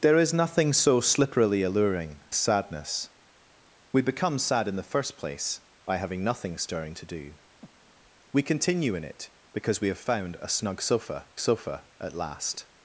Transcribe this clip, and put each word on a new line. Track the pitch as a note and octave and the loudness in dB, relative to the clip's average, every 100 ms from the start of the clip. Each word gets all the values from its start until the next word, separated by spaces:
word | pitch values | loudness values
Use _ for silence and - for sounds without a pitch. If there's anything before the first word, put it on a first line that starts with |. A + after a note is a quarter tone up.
There | D3+ D#3+ | 8 6
is | D#3+ | 6
nothing | E3 E3 - D3+ | 2 2 2 2
so | C#3 - B2 | 4 6 6
slipperily | A#2 - C3 - A2 G2+ | 4 2 2 4 4 4
alluring | F#2 G2+ G#2 F2+ D#2+ D2 - | 2 2 2 0 -4 -12 -6
sadness; | - - G2+ F#2+ D2+ D2 - - _ _ _ _ _ _ _ _ | -2 2 2 0 -10 -8 -8 -10 _ _ _ _ _ _ _ _
we | C3+ | 0
become | C3 - F3+ C#3 | 0 0 -2 0
sad | - B2 G#2 | 0 0 0
in | |
the | F#2+ F2+ | -4 -2
first | C#3+ C3 - | -4 -4 -8
place | D2+ C#2+ - - _ _ | -10 -6 -8 -8 _ _
by | - | -4
having | F#2 F#2 F#2 | -4 -2 -2
nothing | G2+ B2 F#2+ E2 | -2 -4 -8 -8
stirring | - E2+ D#2 | -6 -6 -8
to | E2 - | -12 -12
do; | E2 C#2+ D2+ _ _ - _ _ _ _ _ _ | -12 -12 -18 _ _ -20 _ _ _ _ _ _
we | C#3 | 0
continue | C#3 D3+ F3+ F3+ C#3 | 2 0 2 0 0
in | F2+ | -2
it, | D2+ - - _ _ | -6 -12 -18 _ _
because | A2 A#2 G2+ | -4 0 2
we | G2 | 0
have | F#2 | 0
found | - A2+ F#2 E2+ | -2 -2 -2 -8
a | - | -6
snug | - G#2 F#2+ | -2 -2 -4
sofa | - A#2 - C#2+ - - | 0 0 0 -10 -10 -4
sofa | - A2+ - C#2 - _ | 0 0 -2 -10 -14 _
at | F2 | -10
last. | D2+ D#2+ C#2+ - - - _ | -6 -6 -6 -8 -10 -16 _